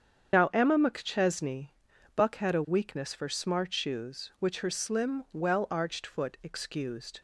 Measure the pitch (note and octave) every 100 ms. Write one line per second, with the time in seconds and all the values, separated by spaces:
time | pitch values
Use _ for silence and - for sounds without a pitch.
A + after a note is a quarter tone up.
0 | _ _ _ F#3 F3+ A3+ B3+ D#4 D4 -
1 | - - F#3 F3 D3 C3 C#3+ _ _ _
2 | - - G#3+ - G3 F3 D3+ F#3 G#3 C#3+
3 | C#3 - C#3+ - F#3+ F3 F3+ - D3 B2
4 | A#2+ C3+ - _ F#3+ - F#3 - - A3
5 | B3 C4+ - D#3 F3 F#3 G#3 E3+ E3 -
6 | - - C3+ - E3 - - D#3 C3 A#2
7 | - -